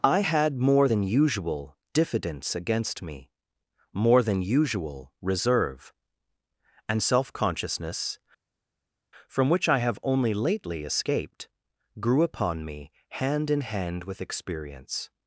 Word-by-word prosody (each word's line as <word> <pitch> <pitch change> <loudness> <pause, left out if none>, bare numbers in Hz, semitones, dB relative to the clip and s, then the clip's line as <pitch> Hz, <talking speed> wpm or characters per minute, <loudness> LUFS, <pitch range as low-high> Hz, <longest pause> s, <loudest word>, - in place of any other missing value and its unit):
I 190 - +5
had 155 -8 +2
more 140 +1 +6
than 115 -6 +2
usual 95 - 0 0.2
diffidence 110 - 0
against 110 +6 -2
me, 75 -7 -11 0.6
more 115 +5 +6
than 100 -4 0
usual 90 - -1
reserve; 95 - 0 1.0
and 110 0 +1
self 125 +5 +3
consciousness, 90 -7 -2 1.1
from 135 +2 +2
which 180 +2 +3
I 140 - +6
have 120 -1 -1
only 130 -4 +1
lately 105 - -2
escaped, 75 - -2 0.5
grew 125 +8 +3
upon 85 - -2
me 75 -2 -11 0.2
hand 150 +3 -1
in 145 -1 +2
hand 90 -7 -5
with 95 0 -8
experience. 75 -6 -6
110 Hz, 120 wpm, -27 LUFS, 85-135 Hz, 1.1 s, more